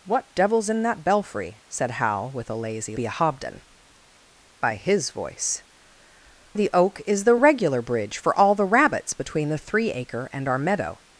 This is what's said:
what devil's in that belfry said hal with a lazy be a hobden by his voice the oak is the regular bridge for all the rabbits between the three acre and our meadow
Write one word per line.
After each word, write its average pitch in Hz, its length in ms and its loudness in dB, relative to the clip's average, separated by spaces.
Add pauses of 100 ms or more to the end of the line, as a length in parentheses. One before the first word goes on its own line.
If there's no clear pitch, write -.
what 226 320 -2
devil's 208 340 2
in 220 140 0
that 226 200 -2
belfry 107 640 -2
said 123 220 -4
hal 110 400 -2
with 127 180 -10
a 113 60 -6
lazy 110 420 -6
be 120 100 -4
a 107 60 -4
hobden 135 520 -4 (1000)
by 113 160 0
his 185 340 0
voice - 520 -8 (880)
the 208 220 0
oak 180 320 2
is 202 200 0
the 240 100 6
regular 233 480 4
bridge 113 360 -2
for - 200 2
all 202 180 6
the 202 100 2
rabbits 247 480 2
between 151 360 -2
the 156 80 0
three 214 340 -2
acre 127 400 -8
and 135 160 -6
our 131 100 0
meadow 143 440 -2 (180)